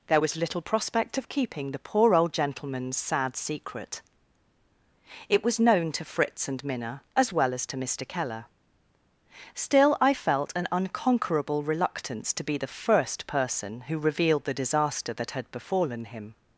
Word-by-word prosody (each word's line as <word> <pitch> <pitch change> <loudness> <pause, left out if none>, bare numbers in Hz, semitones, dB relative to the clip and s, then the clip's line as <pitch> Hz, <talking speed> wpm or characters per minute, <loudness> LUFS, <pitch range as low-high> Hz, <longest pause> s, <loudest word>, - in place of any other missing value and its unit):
There 155 -2 +5
was 155 +1 0
little 170 +1 -2
prospect 220 +6 -1
of 270 - -4
keeping 155 - -3
the 140 -1 -9
poor 215 -2 +5
old 165 0 +4
gentleman's 135 -3 -3
sad 130 -1 -1
secret. 150 -1 -6 1.3
It 410 -2 +4
was 235 -1 +1
known 205 -9 +5
to 160 - -3
Fritz - - -1
and 135 -1 -5
Minna, 125 -1 -6
as 260 -7 +4
well 130 -6 +3
as 125 - -2
to 135 - -6
Mister 130 0 -3
Keller. 125 -9 -5 1.1
Still, 285 +1 +5
I 265 +1 +7
felt 145 - 0
an 175 +1 -1
unconquerable 180 - 0
reluctance 155 -7 -2
to - - -4
be 150 -1 -2
the 135 - -5
first 210 - +1
person 125 -5 -2
who 155 +5 -4
revealed 155 0 +2
the 140 0 -3
disaster 145 -2 0
that 120 +1 -6
had 130 -3 -7
befallen 125 -3 -2
him. 110 -1 -13
150 Hz, 160 wpm, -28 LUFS, 130-180 Hz, 1.3 s, I